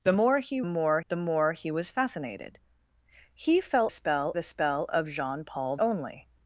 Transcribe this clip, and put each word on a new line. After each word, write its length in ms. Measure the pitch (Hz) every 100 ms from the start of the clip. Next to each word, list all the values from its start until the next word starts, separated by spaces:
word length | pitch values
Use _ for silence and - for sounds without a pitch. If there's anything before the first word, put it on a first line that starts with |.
The 140 | 185
more 240 | 190 233 277
he 220 | 262 262 180
more, 340 | 170 160 156 165
the 80 | 175
more 340 | 170 160 156
he 180 | 160 160
was 200 | 156 175
fascinated. 680 | - 262 170 127 98 62 - _ _ _ _ _ - _
He 260 | - - 349
fell 320 | - 254 220
spell 400 | - 160 147 143
the 120 | 170
spell 400 | 165 - 151 143 165
of 200 | 165 156
Jean 340 | 147 131 143
Paul 340 | 156 147 131 139
Only. 480 | 226 202 127 - - _